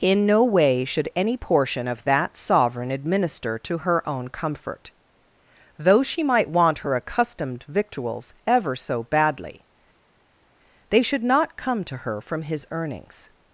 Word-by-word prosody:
In 195 +2 +4
no 210 +2 +5
way 150 - +4
should 145 +4 -1
any 215 +8 0
portion 130 - 0
of 120 -1 -5
that 140 0 +2
sovereign 125 0 +3
administer 140 - -2
to 165 +8 -4
her 170 0 0
own 130 -3 -6
comfort. 150 +1 -7 0.9
Though 190 +9 +6
she 315 +4 0
might 245 - +3
want 165 -2 +3
her 135 -2 -2
accustomed 145 - -2
victuals 145 - -4
ever 230 - +2
so 120 -2 -4
badly, 155 +3 -1 1.3
they 225 +4 +6
should 255 0 +1
not 275 +6 +2
come 245 -7 -3
to 130 - -7
her 110 -4 -6
from 160 -1 -6
his 150 -4 -4
earnings. 165 -4 -6
155 Hz, 145 wpm, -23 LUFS, 130-205 Hz, 1.3 s, Though